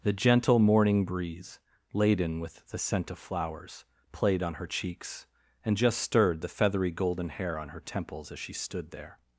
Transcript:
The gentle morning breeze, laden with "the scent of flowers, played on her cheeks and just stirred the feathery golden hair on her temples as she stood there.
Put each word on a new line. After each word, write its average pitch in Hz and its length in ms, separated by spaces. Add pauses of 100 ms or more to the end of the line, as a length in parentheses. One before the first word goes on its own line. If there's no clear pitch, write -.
The 104 100
gentle 120 440
morning 104 480
breeze, 87 540 (320)
laden 92 480
with - 300
"the - 80
scent - 320
of 92 80
flowers, 82 680 (280)
played 95 300
on 85 120
her - 120
cheeks - 600 (360)
and 104 140
just 113 220
stirred 90 420
the 85 80
feathery 95 420
golden 87 380
hair 85 300
on 76 120
her 78 120
temples 78 500
as 71 80
she - 140
stood - 380
there. 73 280 (180)